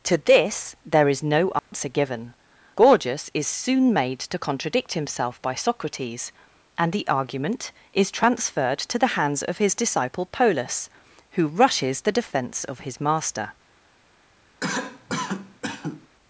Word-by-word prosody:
To - - +3
this - - +4
there 155 -3 +5
is 140 +1 +1
no 155 +5 +3
answer 145 0 -4
given, 125 -4 -3 0.4
Gorgias - - +5
is 150 -2 -2
soon 260 -1 +3
made 130 - 0
to 180 - -5
contradict 155 - -2
himself 135 -6 -4
by 130 0 -3
Socrates, 140 - -4 0.4
and 170 0 +1
the 205 - -3
argument 135 - -2 0.2
is 195 0 +2
transferred 235 +2 +1
to 240 - -2
the 260 0 +2
hands 145 -3 +1
of 175 - -5
his 200 -3 +3
disciple 180 - -1
Polus, 245 +5 0 0.4
who 175 -5 +2
rushes 150 - +3
the 210 - +1
defence 140 - -2
of 135 -3 -10
his 130 -1 -10
master. 155 +2 -1
155 Hz, 130 wpm, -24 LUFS, 135-210 Hz, 0.4 s, there